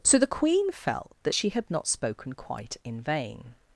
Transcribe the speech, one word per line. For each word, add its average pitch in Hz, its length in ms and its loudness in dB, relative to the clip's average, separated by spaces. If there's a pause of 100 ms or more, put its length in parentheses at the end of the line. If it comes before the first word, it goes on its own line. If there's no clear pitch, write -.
So - 140 6
the 262 100 6
Queen 359 460 2
felt - 400 -4 (120)
that 147 120 0
she - 160 0
had 226 200 -2
not - 180 -2
spoken - 460 -4
quite - 520 -10
in 113 160 -8
vain. 120 540 -6 (200)